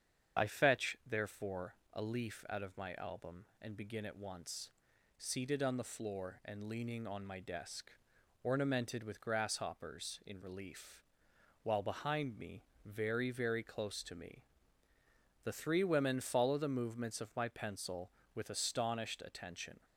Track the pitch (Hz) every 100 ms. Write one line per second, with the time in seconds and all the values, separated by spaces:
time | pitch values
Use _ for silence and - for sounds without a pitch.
0 | _ _ _ - 107 - 147 120 - -
1 | - 110 104 - 101 92 90 - _ -
2 | 107 120 113 - - 104 98 95 95 -
3 | 95 90 87 87 107 _ 110 104 104 110
4 | 104 95 101 90 78 - - _ _ _
5 | _ _ - 131 127 143 135 127 113 -
6 | 110 98 92 - - 104 104 113 117 117
7 | 110 101 98 95 95 87 - - - -
8 | _ _ _ _ 120 135 139 131 117 120
9 | 107 101 - 110 107 - 92 82 80 67
10 | - - - 98 92 92 95 - - -
11 | _ _ _ _ - _ 113 104 101 98
12 | 147 151 139 101 85 90 - - - 107
13 | 107 117 127 123 117 113 110 - 104 -
14 | - 87 - - - _ _ _ _ _
15 | _ _ _ _ 113 - 151 165 190 151
16 | 135 131 - 127 123 143 147 127 117 113
17 | 117 - 110 - 117 - 110 98 - 90
18 | 90 - _ - - 104 - - 117 113
19 | 110 - - - 90 87 - - _